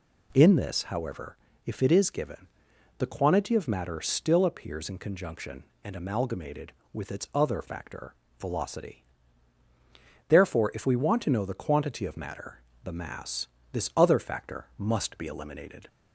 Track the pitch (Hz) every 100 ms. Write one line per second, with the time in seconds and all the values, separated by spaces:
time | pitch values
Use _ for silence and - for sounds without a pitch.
0 | _ _ _ 131 170 165 71 - - 92
1 | 80 - - - _ _ - - 131 175
2 | 196 - 73 - - _ _ _ _ _
3 | 127 - 139 190 196 233 147 95 87 80
4 | - - - 170 185 - - 78 80 92
5 | - 92 82 82 - 67 - _ 101 90
6 | 90 107 127 101 73 - 73 _ _ 117
7 | 98 101 - 143 147 104 - - - -
8 | - _ _ _ 92 85 71 - 76 -
9 | _ _ _ _ _ _ _ _ _ -
10 | - _ _ 165 196 120 107 - 135 123
11 | 147 226 - 117 95 92 - 147 147 -
12 | 92 82 73 - - - _ _ - 85
13 | 85 - - - - _ _ 123 - -
14 | 165 131 - - - 65 - - 104 110
15 | - - 78 73 76 71 76 82 - _
16 | _